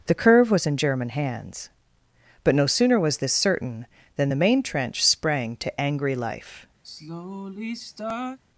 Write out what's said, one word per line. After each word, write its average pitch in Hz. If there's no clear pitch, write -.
The 170
curve 233
was 185
in 147
German 131
hands, 117
but 147
no 143
sooner 240
was 156
this 135
certain 123
than 139
the 135
main 220
trench -
sprang 127
to -
angry 143
life. -